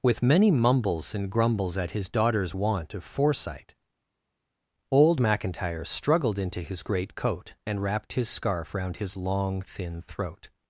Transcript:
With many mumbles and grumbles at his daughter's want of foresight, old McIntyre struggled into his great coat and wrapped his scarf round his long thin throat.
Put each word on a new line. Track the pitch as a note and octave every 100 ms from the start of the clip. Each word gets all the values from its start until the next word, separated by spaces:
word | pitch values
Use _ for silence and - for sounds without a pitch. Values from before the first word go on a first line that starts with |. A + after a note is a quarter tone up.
With | B2+ A2+
many | B2 E3 G#3+
mumbles | C#3+ A#2+ C3 G#2 E2 -
and | G#2 F#2+
grumbles | A2 A#2 G#2+ F#2+ F2+
at | F2
his | G#2+ F#2+
daughter's | A2 A2+ A2 F2+
want | F#2+ G#2 G2 D#2+
of | G2
foresight, | - - D3 C#3+ - - - _ _ _ _ _ _ _ _ _ _ _ _
old | C3+ D#3 D#3+
McIntyre | A2+ G#2+ G2 F2 F2+ E2 -
struggled | - - E3 C3+ G2
into | F#2+ -
his | E2 F2+
great | - F#2+ F#2
coat | - B2+ F2 - - -
and | G#2
wrapped | G2 G#2+ _
his | - A#2
scarf | - A2 F2 D#2+
round | F#2+ F#2 F2
his | G2 F#2+
long | F#2 G2 G2 F#2+
thin | F#2 - F2 E2+
throat. | - - F2+ E2 - _